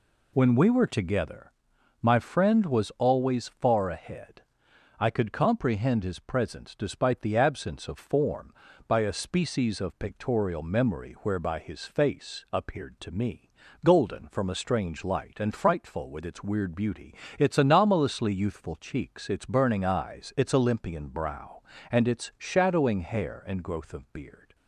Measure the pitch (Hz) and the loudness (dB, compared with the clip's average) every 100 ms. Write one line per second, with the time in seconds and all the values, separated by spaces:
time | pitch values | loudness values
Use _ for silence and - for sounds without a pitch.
0 | _ _ _ 139 127 123 202 247 220 - | _ _ _ 4 6 6 6 4 2 0
1 | 90 98 78 - - _ _ _ _ _ | 0 -2 -2 -8 -20 _ _ _ _ _
2 | 117 120 - - 196 220 185 120 101 - | 4 4 2 2 4 4 4 0 0 0
3 | 123 131 131 127 - _ 127 110 95 82 | 2 4 2 -2 -4 _ 2 4 2 -6
4 | - 95 - - _ _ _ _ _ _ | -10 -16 -16 -20 _ _ _ _ _ _
5 | 113 - 107 - 180 233 131 107 131 117 | 0 0 -2 2 2 2 0 0 2 0
6 | 92 85 - 131 107 67 57 - 104 - | -2 -8 -4 -2 -2 -6 -18 -8 -8 0
7 | 127 123 107 110 143 131 - 73 - 73 | 0 0 0 2 2 2 -10 -8 -12 -14
8 | - 139 135 87 - - - - - 113 | -2 0 0 -2 -12 -20 -20 -20 0 0
9 | 104 - - 180 170 - 117 98 92 _ | 2 -4 -2 -2 0 0 0 0 -6 _
10 | 104 - - 117 98 85 80 107 127 73 | -10 -8 -2 0 0 -4 -2 2 2 0
11 | 62 - 107 92 82 80 - 78 - - | -10 -6 -4 -2 -2 -4 -8 -14 -6 0
12 | 147 90 - - _ 95 - - 87 - | 0 -2 -14 -16 _ -4 -4 -12 -14 -14
13 | - 87 120 - _ _ - - 151 180 | -10 -4 -6 -6 _ _ -20 0 4 4
14 | 107 - - - 95 82 - 120 90 78 | 4 -6 -8 -4 -4 -4 -2 -2 -2 -6
15 | 92 90 - - 107 - 156 180 - 92 | -4 -4 -4 -4 -4 2 0 0 -6 -12
16 | 67 78 85 - 101 104 95 82 107 87 | -10 -10 -10 -10 -4 -4 -4 -2 -4 -4
17 | 71 - - - 143 - 139 165 208 185 | -14 -20 -20 0 2 4 6 6 6 4
18 | 139 - 110 95 101 - - 80 - 135 | 2 0 -2 0 -2 -4 -10 -10 -6 -6
19 | - - - 98 - 127 131 104 92 90 | -6 -10 -6 -6 -2 2 2 2 0 0
20 | 60 - - - 131 139 120 117 98 82 | -4 -12 -8 -4 0 2 2 0 -4 -8
21 | 73 65 78 73 - - _ - - 120 | -8 -6 -6 -6 -14 -20 _ -20 -2 2
22 | 117 120 - _ - 185 185 170 135 101 | 2 -2 -8 _ -2 2 2 2 2 0
23 | 82 117 82 - - 95 85 82 - - | -2 -4 -4 -8 -8 -6 -4 -8 -8 -16
24 | 69 80 67 - _ _ | -14 -16 -16 -20 _ _